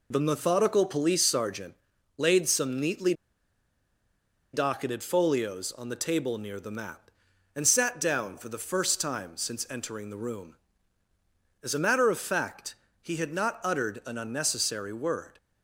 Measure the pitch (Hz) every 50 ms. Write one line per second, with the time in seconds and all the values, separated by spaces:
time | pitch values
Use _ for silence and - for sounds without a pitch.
0 | _ _ 123 139 147 156 147 139 - 170 175 196 220 214 220 202 190 190 - 147
1 | 147 165 185 170 - - - 127 113 104 95 101 95 85 - _ _ _ _ _
2 | _ _ _ - 139 165 185 185 165 147 - - 147 131 127 131 143 160 214 -
3 | 190 180 170 - _ _ _ _ _ _ _ _ _ _ _ _ _ _ _ _
4 | _ _ _ _ _ _ _ _ _ _ - 143 143 139 131 - - 123 120 117
5 | - - - 180 175 165 143 127 113 104 95 92 95 - - - 123 120 123 -
6 | - 165 165 160 135 127 117 107 104 104 101 98 92 107 107 110 110 92 80 -
7 | _ - _ _ _ _ _ _ _ _ _ 143 147 147 - 254 247 240 - 151
8 | 180 165 147 131 110 98 92 - - 117 113 110 - - 180 185 180 - - -
9 | - 151 131 110 95 85 85 - - - 120 113 - - 135 120 117 - 113 107
10 | 104 104 104 101 113 120 117 101 90 82 80 _ _ _ _ _ _ _ _ _
11 | _ _ _ _ _ _ _ _ _ _ _ _ - 127 131 143 165 208 247 254
12 | 254 226 180 - - - 190 170 131 95 - - - - - _ _ _ _ _
13 | _ - 170 156 165 143 156 180 208 226 - - - 185 180 143 120 107 104 117
14 | - 127 117 117 113 110 117 143 156 - - 113 - - 117 107 101 101 107 113
15 | 139 170 151 95 - - _ - _ _ _ _